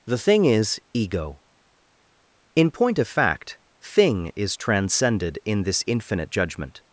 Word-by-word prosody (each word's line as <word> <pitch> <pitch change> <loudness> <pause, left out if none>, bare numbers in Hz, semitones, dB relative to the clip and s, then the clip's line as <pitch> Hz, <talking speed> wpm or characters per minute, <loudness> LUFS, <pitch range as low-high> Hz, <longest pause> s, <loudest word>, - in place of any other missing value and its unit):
The 125 +2 -1
thing 205 +5 +4
is 110 -6 +2
ego. 95 - -4 1.1
In 160 0 +5
point 240 +8 +1
of - - +1
fact, - - -1 0.2
thing 100 - +2
is 100 -1 -3
transcended 100 -2 0
in 105 -1 -1
this 95 -1 0
infinite 110 -8 -4
judgment. - - -5
110 Hz, 130 wpm, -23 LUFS, 95-130 Hz, 1.1 s, In